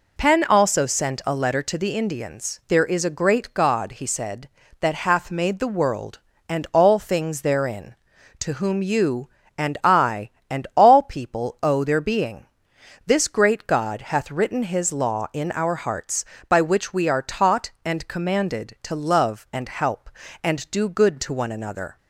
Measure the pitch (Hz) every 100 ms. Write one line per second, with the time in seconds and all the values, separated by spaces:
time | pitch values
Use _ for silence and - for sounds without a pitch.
0 | _ - 285 320 - 202 202 - 139 -
1 | 139 131 - 139 127 135 139 160 202 208
2 | 220 131 107 76 - - _ 165 - 180
3 | 170 147 180 233 - - 156 117 95 -
4 | 131 - 110 104 - _ _ - 160 151
5 | - 175 - 170 175 190 254 196 143 104
6 | 107 - _ _ - 165 151 165 190 214
7 | - 175 160 151 147 139 135 104 95 -
8 | _ _ _ _ - 135 196 190 190 220
9 | 170 123 135 _ _ - 147 143 180 180
10 | 127 107 107 _ _ 135 - - 214 269
11 | 269 151 120 113 120 - 156 139 143 151
12 | 151 226 127 104 _ _ _ _ - -
13 | - 294 - - 208 226 - 135 110 107
14 | - 151 - 143 220 247 202 180 170 143
15 | 123 107 110 147 160 - 165 170 127 104
16 | - - - - - 170 160 196 - 185
17 | 165 135 - - 190 220 - _ 165 165
18 | - 180 175 196 190 117 107 - - 156
19 | 151 175 120 107 _ 131 123 - 143 104
20 | - - - - 170 156 - 196 214 175
21 | 208 143 - 131 117 110 110 98 87 -